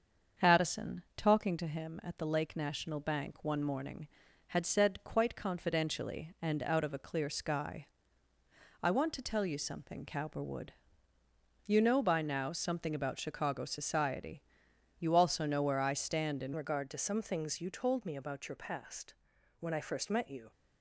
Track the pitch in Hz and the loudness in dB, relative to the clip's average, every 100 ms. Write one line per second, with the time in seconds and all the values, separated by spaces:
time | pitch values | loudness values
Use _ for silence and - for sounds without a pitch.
0 | _ _ _ _ 180 170 175 - - 180 | _ _ _ _ 8 8 6 -2 -6 -8
1 | - - 214 214 208 170 165 160 160 160 | -10 2 6 6 4 -2 -2 -4 -6 -8
2 | 170 - 156 156 160 165 147 143 - 151 | -10 -4 0 2 0 -2 -4 -4 -4 -4
3 | 147 151 139 - 151 147 147 135 139 - | -2 -2 -4 -6 -2 0 0 -2 -4 -10
4 | 156 - - _ _ 175 175 - 202 190 | -14 -18 -20 _ _ -2 0 4 2 2
5 | - 226 240 - 202 180 175 160 160 - | -2 0 0 -2 -4 -2 0 0 0 -2
6 | 110 - 156 - 165 151 - 160 151 143 | -4 -6 -10 -6 -2 -2 2 0 0 -6
7 | - 165 147 - - 147 147 - - _ | -4 -2 -2 -4 -2 -2 -2 -10 -14 _
8 | _ _ _ _ _ - - - 170 202 | _ _ _ _ _ -20 -20 -2 2 4
9 | 311 285 - 220 190 151 - - - - | 2 -2 -2 0 0 -2 -4 -8 -8 -10
10 | 139 147 156 143 143 131 - - _ _ | -6 -4 -4 -6 -6 -6 -8 -14 _ _
11 | _ _ _ _ _ _ - 214 226 262 | _ _ _ _ _ _ 4 6 6 4
12 | 208 165 151 139 135 170 - 170 160 151 | 4 2 2 0 -2 -2 -2 -2 -2 0
13 | 135 - - - 147 127 131 - - 160 | -2 -2 -8 -2 -2 -2 -6 -6 -2 0
14 | 143 131 78 - _ _ _ _ _ _ | 0 -2 -8 -12 _ _ _ _ _ _
15 | 160 170 175 - 151 143 143 135 135 143 | 6 6 6 4 0 2 2 2 2 0
16 | - 160 156 143 131 156 143 143 139 135 | -2 0 0 -2 -4 -4 -2 -2 -2 -6
17 | - 208 - 175 156 - 180 - 254 254 | -2 -2 -2 -4 -2 -4 -6 -2 0 0
18 | 190 139 135 139 - 135 - 156 - - | -2 -6 -6 -8 -8 -10 -6 -8 -8 -14
19 | - - _ _ _ _ 165 156 - - | -14 -20 _ _ _ _ -4 -4 -2 -4
20 | - 214 - 135 110 _ _ _ | 0 -2 -2 -10 -12 _ _ _